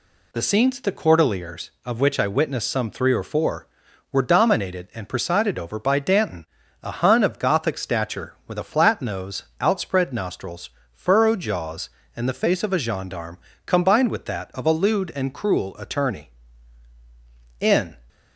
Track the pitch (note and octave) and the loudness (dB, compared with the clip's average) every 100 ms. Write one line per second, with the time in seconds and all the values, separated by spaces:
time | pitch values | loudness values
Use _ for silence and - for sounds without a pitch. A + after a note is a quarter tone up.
0 | _ _ _ A#2 - G3+ C4 B3+ - - | _ _ _ -6 0 2 2 2 -6 0
1 | D#3 D#3+ C#3+ F#2+ F2 E2+ - _ B2 A#2 | 4 6 4 0 -6 -12 -14 _ -10 0
2 | C#3 - G2+ G#2 D3 C3 - C#3 A#2 - | 0 2 0 0 -2 -2 -4 -4 -4 0
3 | C3 A#2 F2+ D3+ D#3 E2 _ _ _ _ | 0 0 0 -2 -2 -4 _ _ _ _
4 | _ C3+ B2 F3 A#3 D#3 F#2+ F2+ F#2 - | _ -2 2 4 4 2 0 -6 -10 -12
5 | G2+ A#2 - F3+ A3 A#2+ E2+ G#2+ C3 C#3+ | -6 -6 -2 0 0 -4 -6 -4 0 0
6 | C#3+ G3 G#3 F2 - _ _ _ G2+ - | 2 2 0 -8 -16 _ _ _ -10 2
7 | F3+ A#3 G3 G#2+ C3 D#3 - - - A#2 | 4 4 2 0 2 2 0 -4 -2 -2
8 | G#2+ G2 E2+ _ - G#2 - D3 F3+ A3+ | 0 -6 -10 _ -10 -8 -2 2 2 2
9 | B2 F#2+ F#2+ G2 - _ C3 F#3 - F#3 | -4 -4 -6 -10 -14 _ 0 0 0 0
10 | E3 A#2+ G2 - F#2+ E2+ - _ _ _ | 0 -2 -6 -8 -10 -10 -14 _ _ _
11 | - G#3 A3 A3 B2 F#2 D#2+ E2 - _ | 2 4 4 0 -2 -4 -4 -8 -14 _
12 | _ - A#2+ - E3 F3+ G3+ F3+ A#2 G2 | _ -4 -4 0 0 0 0 -2 -2 -4
13 | F#2+ F2 E2+ F2+ - _ - F3+ F3 A3 | -4 -8 -8 -14 -20 _ 0 2 4 4
14 | B3 G#2+ - F2+ F#2 - C3+ D#3+ G3+ G#3+ | 2 -2 -4 -6 -6 -2 0 2 2 0
15 | F3+ D3 C3+ C3+ G#3 D#3 G2 - G#2 - | -4 -4 -6 -4 0 0 0 -8 -6 -2
16 | C#3 F#2 - - - - - - - - | -2 -4 -12 -20 -20 -20 -20 -20 -20 -20
17 | - - - - - - G#3 F3 F2 - | -20 -20 -20 -20 -20 -4 2 2 0 -12
18 | - _ _ | -20 _ _